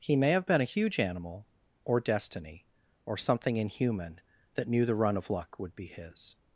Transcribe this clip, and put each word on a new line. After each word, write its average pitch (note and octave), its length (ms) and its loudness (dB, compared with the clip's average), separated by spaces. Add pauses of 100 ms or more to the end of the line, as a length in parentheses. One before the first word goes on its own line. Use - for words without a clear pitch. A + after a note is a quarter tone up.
He D3+ 140 2
may C#3 160 4
have F3+ 160 2
been D#3+ 140 4
a B2+ 40 2
huge G#3 340 -2
animal, F2+ 460 -4 (400)
or A#2+ 160 2
destiny, E2 640 -2 (400)
or A2 120 -4
something A#2+ 380 2
inhuman G#2+ 640 -2 (360)
that B2+ 120 -2
knew A#2+ 160 4
the A#2 120 2
run G#2 200 4
of F#2+ 140 -4
luck F2+ 300 -4
would F2+ 160 -8
be G2 100 -10
his. - 520 -10 (180)